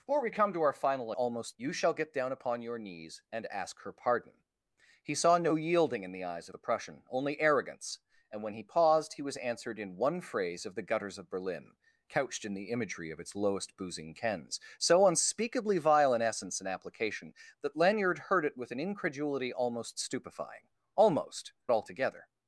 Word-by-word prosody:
before 285 Hz, +2 st, +1 dB
we 225 Hz, -, -1 dB
come 205 Hz, -1 st, +3 dB
to 170 Hz, -4 st, -1 dB
our 140 Hz, -, +5 dB
final 135 Hz, -5 st, -1 dB
almost, 120 Hz, -, -3 dB
you 255 Hz, +5 st, -5 dB
shall 170 Hz, -4 st, +2 dB
get 155 Hz, 0 st, -4 dB
down 130 Hz, +1 st, -1 dB
upon 120 Hz, -3 st, -3 dB
your 120 Hz, 0 st, -6 dB
knees 85 Hz, -8 st, -13 dB
and -, -, -6 dB
ask -, -, -7 dB
her -, -, -11 dB
pardon." -, -, -1 dB, 0.6 s
He 150 Hz, -, -4 dB
saw 170 Hz, +4 st, +7 dB
no 160 Hz, -2 st, +3 dB
yielding 155 Hz, -, +2 dB
in 90 Hz, -, -9 dB
the 95 Hz, 0 st, -9 dB
eyes 85 Hz, -2 st, -8 dB
the -, -, -16 dB
Prussian, -, -, -3 dB
only 140 Hz, +4 st, -2 dB
arrogance; 155 Hz, -1 st, +2 dB, 0.3 s
and 105 Hz, 0 st, -9 dB
when 105 Hz, -1 st, -6 dB
he 110 Hz, -, -10 dB
paused, 155 Hz, -, +4 dB
he -, -, -9 dB
was 140 Hz, -1 st, -5 dB
answered 120 Hz, -3 st, -5 dB
in 95 Hz, -4 st, -9 dB
one 175 Hz, -, +1 dB
phrase 85 Hz, -, -4 dB
of -, -, -11 dB
the -, -, -4 dB
gutters 100 Hz, -3 st, -3 dB
of 95 Hz, -, -15 dB
Berlin, 95 Hz, 0 st, -6 dB, 0.4 s
couched -, -, -1 dB
in 100 Hz, -2 st, -5 dB
the 100 Hz, 0 st, -9 dB
imagery 85 Hz, -9 st, -4 dB
of 80 Hz, -, -11 dB
its 85 Hz, -, -11 dB
lowest 100 Hz, -2 st, -1 dB
boozing 80 Hz, -4 st, -9 dB
kens, -, -, -3 dB, 0.2 s
so 190 Hz, +3 st, +8 dB
unspeakably 215 Hz, -, +3 dB
vile 150 Hz, -5 st, +7 dB
in 115 Hz, -, +1 dB
essence 105 Hz, -5 st, -1 dB
and 95 Hz, -, -7 dB
application 95 Hz, -, -5 dB, 0.3 s
that 145 Hz, -, -4 dB
Lanyard 180 Hz, 0 st, +4 dB
heard 180 Hz, -1 st, +2 dB
it 145 Hz, -, -1 dB
with 120 Hz, -2 st, -9 dB
an 120 Hz, -, -6 dB
incredulity 150 Hz, -9 st, -2 dB
almost 120 Hz, -2 st, -3 dB
stupefying -, -, -7 dB, 0.3 s
almost, -, -, +4 dB, 0.2 s
altogether. -, -, -1 dB
130 Hz, 190 wpm, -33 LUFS, 105-165 Hz, 0.6 s, so